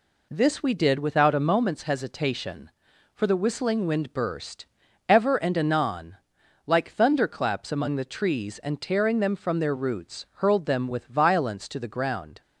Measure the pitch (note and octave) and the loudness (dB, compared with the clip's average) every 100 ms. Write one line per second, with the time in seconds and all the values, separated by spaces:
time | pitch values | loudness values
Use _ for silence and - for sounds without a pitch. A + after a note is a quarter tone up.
0 | _ _ _ D#3 C#4 - C#4 G3+ D3+ C3+ | _ _ _ 2 2 2 -2 2 2 2
1 | D3 D3+ D3 C#3+ D3 G#3 A3 D#3 - C3+ | 2 4 4 4 2 2 0 -4 -4 -4
2 | C3 - D3 A#2+ - E2 D2 _ _ _ | -6 -4 -2 -2 -8 -12 -18 _ _ _
3 | _ _ G3+ F#3+ G#3+ - A#3+ A3 F3 D#3 | _ _ 0 2 0 -2 -2 0 0 0
4 | C#3+ C3+ A2 D2 - - - _ _ _ | -2 -4 -4 -4 -12 -18 -20 _ _ _
5 | - G#3+ A#3+ C4+ F3 F3 D3+ D#3 B2+ F2 | 4 4 6 0 0 0 0 0 -2 -6
6 | E2 F#2 _ _ _ _ - E3 - - | -14 -20 _ _ _ _ 0 0 0 2
7 | A#3+ D4 G3+ - A#2+ G2+ - C#3+ D3 C#3+ | 2 4 0 0 -2 -2 -4 -4 -2 -4
8 | C3 - G3 C3+ G2+ - C#3 D3 - G3 | -6 -4 -2 -2 -4 -8 -8 -8 -2 0
9 | A3 A3+ G3 G3+ - E3 D3+ C3+ C3 G#2+ | 0 0 0 -2 -2 -2 0 0 -2 -4
10 | E2+ - - - G3 G#3 D3+ C3 B2+ B2 | -8 -16 -18 -2 2 2 2 -2 -2 -6
11 | _ B2+ D#3+ F#3 B2 G2+ - C#3 A2+ B2 | _ 2 4 4 0 -6 -8 -8 -6 -4
12 | C3+ G#2+ D#2 D2 _ _ | -4 -4 -8 -20 _ _